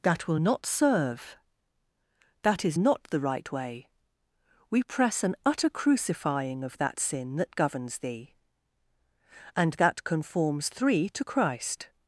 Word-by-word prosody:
That 175 -1 +2
will 160 -2 +1
not 200 +11 +2
serve 180 - +1 1.1
that 210 -2 +3
is 170 -3 0
not 280 +12 +3
the 155 - -2
right 135 -2 -3
way; 125 -2 -7 0.8
we 240 +3 +3
press 245 -4 +1
an 190 -1 0
utter 300 +3 +3
crucifying 150 - 0
of 130 - -9
that 140 -2 -2
sin 130 -1 -2
that 180 - -3
governs 135 -7 -1
thee: 120 0 -9 1.2
and 170 -3 +3
that 170 +3 +3
conforms 155 -2 -1
three 225 - +2
to 280 - -4
Christ. 180 - -1
160 Hz, 135 wpm, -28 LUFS, 135-210 Hz, 1.2 s, that